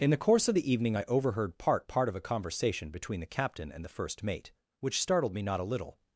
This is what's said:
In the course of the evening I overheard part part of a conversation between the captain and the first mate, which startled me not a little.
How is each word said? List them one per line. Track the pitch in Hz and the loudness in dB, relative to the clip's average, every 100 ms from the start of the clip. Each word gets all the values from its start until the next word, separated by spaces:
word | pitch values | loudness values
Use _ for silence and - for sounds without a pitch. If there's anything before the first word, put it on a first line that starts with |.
In | 139 | 4
the | 151 | 2
course | - 226 233 | 6 6 6
of | |
the | 190 139 | 2 2
evening | 120 117 | 2 2
I | 107 | 0
overheard | - 127 131 104 101 - | 2 2 2 0 -4 0
part | - 120 - | 2 2 2
part | - 123 | 0 0
of | |
a | 92 | -2
conversation | - 113 87 - 120 - 78 | -4 -4 -4 -2 0 -2 -8
between | 85 - 98 | -10 -8 -8
the | 80 | -6
captain | - 135 - 76 | -4 -4 -6 -12
and | 69 | -10
the | 80 | -12
first | - 90 - | -8 -8 -6
mate, | 104 82 - _ _ _ | -6 -6 -8 _ _ _
which | 135 - | -4 -2
startled | - 180 127 | 0 2 2
me | 95 | -2
not | 101 95 | -2 -2
a | 92 | -2
little. | 127 - - _ | -4 -6 -14 _